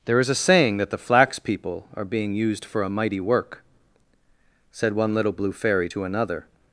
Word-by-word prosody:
"There 120 Hz, +2 st, +3 dB
is 130 Hz, +1 st, +2 dB
a 140 Hz, -, +2 dB
saying 155 Hz, -, +5 dB
that 100 Hz, -1 st, -2 dB
the -, -, -4 dB
flax -, -, +5 dB
people -, -, -6 dB
are 105 Hz, -, -7 dB
being 105 Hz, 0 st, -3 dB
used 110 Hz, 0 st, -2 dB
for 110 Hz, -, -4 dB
a 95 Hz, -, -3 dB
mighty 105 Hz, 0 st, -2 dB
work," 90 Hz, -, -1 dB, 1.1 s
said 110 Hz, -2 st, -2 dB
one 110 Hz, 0 st, 0 dB
little 110 Hz, -1 st, +1 dB
blue 100 Hz, +1 st, -4 dB
fairy 95 Hz, -6 st, 0 dB
to 95 Hz, +3 st, -6 dB
another. 105 Hz, +3 st, -4 dB
105 Hz, 195 wpm, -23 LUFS, 100-110 Hz, 1.1 s, saying